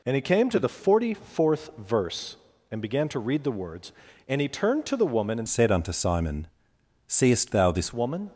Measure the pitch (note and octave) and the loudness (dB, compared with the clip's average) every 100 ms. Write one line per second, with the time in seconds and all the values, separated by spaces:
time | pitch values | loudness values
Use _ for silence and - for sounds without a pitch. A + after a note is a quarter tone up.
0 | - C3+ C3+ F#3+ B3 G#3+ B2+ - - G#3+ | 0 -2 2 2 4 2 0 0 4 4
1 | A#3 G#3+ - - D#3 D3+ - - G2 A2+ | 2 -4 -6 0 2 2 -4 -16 0 0
2 | F2 - - - _ _ _ A2 G#2+ C3+ | 0 -6 -12 -16 _ _ _ -8 -4 -2
3 | D3+ C#3+ A2 D3 C#3 G#2+ F2+ E2+ - - | -2 -4 -2 -2 -2 -4 -8 -10 -16 -20
4 | - - - C#3 C#3+ - G#3 D4 D4+ C4+ | -20 -20 -6 -2 -2 0 0 0 -2 0
5 | F#3 A2+ G#2 A2+ A2 - A2+ F#2+ E2 - | 2 2 0 -4 -4 2 4 4 0 -2
6 | F#2 E2+ E2 D2 D#2 _ _ _ _ _ | 0 0 0 -4 -10 _ _ _ _ _
7 | _ - C3 A#2 - G#2+ F2+ F2 - A#2 | _ 2 2 2 0 2 4 2 -4 -4
8 | A#2+ E3+ G3+ | -4 -4 -10